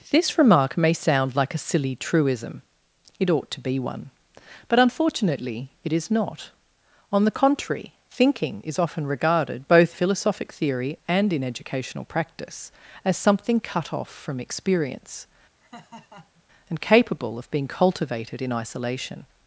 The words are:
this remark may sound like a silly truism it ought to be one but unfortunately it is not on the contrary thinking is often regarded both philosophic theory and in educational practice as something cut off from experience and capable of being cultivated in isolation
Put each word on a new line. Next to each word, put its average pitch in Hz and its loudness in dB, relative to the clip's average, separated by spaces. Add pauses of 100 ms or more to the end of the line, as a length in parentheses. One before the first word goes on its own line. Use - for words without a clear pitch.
this 330 2
remark 175 6
may 165 4
sound 135 0
like 139 0
a 156 -6
silly 135 -2
truism 127 -2 (560)
it 180 0
ought 156 0
to 131 -10
be 131 -2
one 131 -6 (580)
but 233 4
unfortunately 151 0 (140)
it 151 -4
is 165 -4
not 202 -2 (640)
on 202 4
the 214 0
contrary - 0 (160)
thinking 240 0
is 160 -6
often 165 -2
regarded 143 -2
both 170 6
philosophic - -2
theory 135 -4
and 196 0
in 139 -2
educational 127 -8
practice - -8 (320)
as 185 2
something 214 2
cut - -6
off 135 -6
from 131 -8
experience - -4 (1400)
and 165 -6
capable 139 2
of - -12
being 139 -2
cultivated 127 -2
in 127 -2
isolation 123 -6 (220)